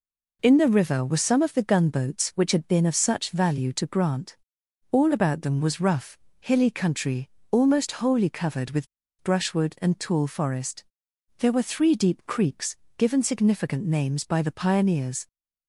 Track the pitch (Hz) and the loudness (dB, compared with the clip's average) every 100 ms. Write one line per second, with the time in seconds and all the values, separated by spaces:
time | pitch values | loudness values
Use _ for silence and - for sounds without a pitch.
0 | _ _ _ _ 240 277 302 208 170 135 | _ _ _ _ 4 6 6 4 2 -2
1 | 127 160 - 254 320 - 208 196 165 139 | 0 -2 2 2 2 -2 2 2 2 0
2 | 127 - - - 175 180 - 175 170 156 | -4 -4 -6 -2 0 0 0 2 2 0
3 | - 226 - 175 180 139 131 - 156 190 | -2 -2 -4 -2 0 0 -4 -4 -4 0
4 | 175 131 180 - _ _ _ _ _ 254 | 0 -2 -8 -20 _ _ _ _ _ 2
5 | 311 277 170 151 143 139 156 151 190 151 | 2 2 0 0 -2 0 -2 0 0 0
6 | - - - _ - 254 247 - 180 143 | -6 -20 -20 _ -2 2 2 0 -2 -2
7 | 143 127 131 - - 226 269 285 - - | -4 -6 -8 -20 -2 2 4 2 -2 -4
8 | 247 254 185 - 170 135 127 147 - _ | 0 0 0 -2 -4 -4 -4 -4 -6 _
9 | _ _ - 185 - 170 156 - 180 175 | _ _ -2 -2 0 -2 -2 -2 -2 -2
10 | - 165 147 - 143 131 131 - _ _ | -2 -2 -2 -2 -4 -4 -8 -12 _ _
11 | _ _ _ _ 240 247 233 - 320 302 | _ _ _ _ 0 0 -4 0 2 4
12 | 190 165 - - 165 - - - - - | 2 0 -6 -2 -2 -2 -12 -12 -20 -2
13 | 233 269 240 247 214 208 156 135 156 156 | 0 2 -2 0 2 2 -2 -4 -2 -2
14 | 139 147 - 165 156 - 185 196 196 160 | -2 -4 -2 -2 -2 -2 0 2 2 0
15 | 127 131 - _ _ _ | -2 -8 -12 _ _ _